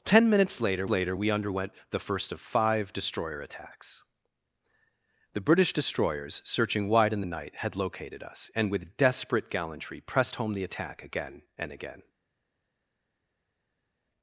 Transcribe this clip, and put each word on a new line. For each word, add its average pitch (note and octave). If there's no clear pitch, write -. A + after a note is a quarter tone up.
Ten A3+
minutes G3
later G2
later F#2
we G#2
underwent G2
the -
first -
of E2
five A2
destroyer D#2+
attacks. -
The G#2+
British E3+
destroyers, D#2
searching G#2+
wide A2
in G#2
the G2
night, D#2
had -
located D2
us, -
and G#2+
with F2
desperate B2+
gallantry D#2+
pressed -
home A2
the G2
attack E2+
again C#2+
and D#2+
again. C#2